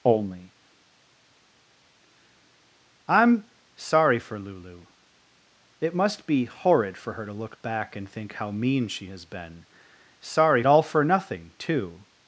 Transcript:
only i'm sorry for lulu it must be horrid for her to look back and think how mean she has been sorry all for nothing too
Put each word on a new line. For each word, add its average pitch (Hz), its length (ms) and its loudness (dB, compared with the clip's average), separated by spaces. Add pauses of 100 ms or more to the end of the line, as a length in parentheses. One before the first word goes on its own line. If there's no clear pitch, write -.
only 98 460 0 (2500)
i'm 226 360 4 (320)
sorry 156 420 2
for 113 220 -8
lulu 90 480 -16 (920)
it 165 140 -4
must 196 320 -2
be 135 200 0
horrid 117 520 0
for - 160 -10
her 110 140 -10
to 104 60 -12
look 107 280 -12
back 110 340 -6
and 101 140 -10
think 107 260 -12
how 107 140 -8
mean 120 380 -2
she 98 200 -12
has 92 180 -16
been 85 380 -14 (560)
sorry 156 460 2
all 147 160 6
for 151 220 0
nothing 127 560 -2
too 98 400 -4 (280)